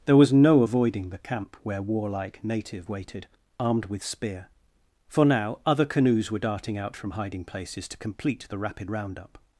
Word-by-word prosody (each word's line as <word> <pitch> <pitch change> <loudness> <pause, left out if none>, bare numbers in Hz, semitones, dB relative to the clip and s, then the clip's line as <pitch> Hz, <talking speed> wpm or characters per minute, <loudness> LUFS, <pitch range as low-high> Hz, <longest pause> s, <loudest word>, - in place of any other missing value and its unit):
There 140 -2 +8
was 140 -2 +9
no 140 -1 +9
avoiding 115 -5 +1
the 95 - -11
camp 100 0 -8
where 100 -3 -5
warlike 100 -2 -4
native 110 -4 -6
waited, 100 -3 -10 0.3
armed 115 -3 0
with 100 -1 -8
spear, 95 -5 -7 0.6
for 150 -1 +4
now 120 -5 +2
other 155 -1 +4
canoes 120 -7 +3
were 110 - -2
darting 105 -1 -4
out 100 0 -7
from 100 -2 -8
hiding 100 -3 -7
places 90 +1 -9
to - - -12
complete 110 +5 -5
the 105 - -8
rapid 105 -1 -7
roundup. 105 -3 -8
105 Hz, 175 wpm, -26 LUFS, 100-120 Hz, 0.6 s, was